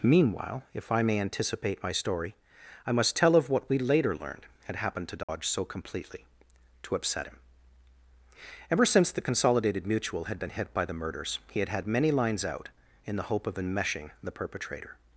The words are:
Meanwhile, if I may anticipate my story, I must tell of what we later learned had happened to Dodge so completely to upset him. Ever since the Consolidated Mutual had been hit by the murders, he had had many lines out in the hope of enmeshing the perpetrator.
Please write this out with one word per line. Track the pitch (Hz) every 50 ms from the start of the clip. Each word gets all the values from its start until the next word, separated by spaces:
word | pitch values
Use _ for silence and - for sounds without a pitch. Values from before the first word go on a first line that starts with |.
| -
Meanwhile, | 117 147 180 160 113 87 - - - - 131 - _ -
if | 107 - -
I | 113 113 113
may | 113 107 104
anticipate | 101 98 - - 110 - - - - 101 95 - -
my | 92
story, | 90 - - 110 92 85 82 95 - _ _ _ - - - - - - -
I | -
must | 123 120 113 - -
tell | - 175 165 165
of | 165 139 131
what | 135 127 - -
we | 135
later | 135 127 123 143 160 151 107 85
learned | 73 76 69 - - - - - _ -
had | - 98
happened | 98 107 104 - - 90 -
to | -
Dodge | 76 - - 80 80 -
so | - - 98 92
completely | - - 95 - - - 95 - - - - - - _ _ - _ _ _ - - - - -
to | - 95
upset | 87 - - - - 65
him. | 62 - - - - - - - - - - - - - - - - - - - - - - - - - - - -
Ever | 165 190 247
since | - - 202 180 -
the | - -
Consolidated | - - 123 - - 127 123 120 104 104 92 95 82
Mutual | 98 110 110 - - - 85 82
had | 90 92
been | 90 92 90
hit | - - 101 -
by | - 98 90
the | 82 82
murders, | 82 80 80 - 71 76 - - - - -
he | -
had | 107 98 90
had | 104 98 87
many | 104 110 123 151 156
lines | 147 135 120 113 110 95 98
out | 90 71 - - - _ _ _ _ - _ _
in | - 104
the | 98 -
hope | - 110 104 -
of | 107 90
enmeshing | 95 92 92 95 101 95 - - 80 76 76 - -
the | - -
perpetrator. | - - - 82 - - - - 71 - - - - _ _ _ _